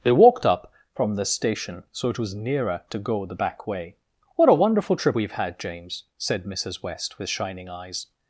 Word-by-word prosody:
They 120 - +5
walked 245 - +9
up 90 - +1 0.2
from 105 0 0
the 100 0 -2
station, - - -1
so 125 - -2
it 120 - -4
was 110 -5 -4
nearer 110 -4 -2
to - - -5
go 105 -2 -3
the 90 - -10
back 90 - -4
way. 90 -5 -6 0.4
"What 335 -2 +8
a - - +8
wonderful 205 -1 +4
trip 150 -7 +1
we've 110 -4 -2
had, - - -4
James!" 85 +2 -8
said 90 - -2
Missus 95 -1 -5
West, - - -6
with - - -5
shining 90 -1 -5
eyes. 90 0 -8
100 Hz, 200 wpm, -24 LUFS, 90-125 Hz, 0.4 s, walked